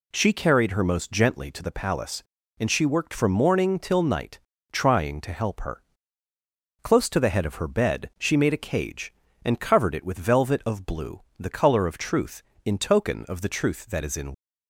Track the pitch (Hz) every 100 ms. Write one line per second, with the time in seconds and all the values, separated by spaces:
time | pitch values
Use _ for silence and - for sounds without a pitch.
0 | _ - 208 208 170 131 113 95 92 87
1 | - 98 113 - 71 - 87 - 98 78
2 | - - _ _ _ _ 110 - 151 156
3 | - - 107 95 156 185 185 190 - 180
4 | 165 82 - - _ _ _ - 139 117
5 | 73 73 - 87 110 - - - _ _
6 | _ _ _ _ _ _ _ _ - 233
7 | - 165 123 95 78 - 78 69 117 67
8 | - _ - 147 147 151 - 113 64 -
9 | - _ _ _ 120 117 - 220 98 73
10 | 90 92 85 123 127 139 - 104 92 80
11 | 64 - _ - 90 - 151 113 87 -
12 | - 165 - - _ _ - 101 - 208
13 | - 55 55 90 101 - 120 - - 85
14 | 73 76 69 65 _ _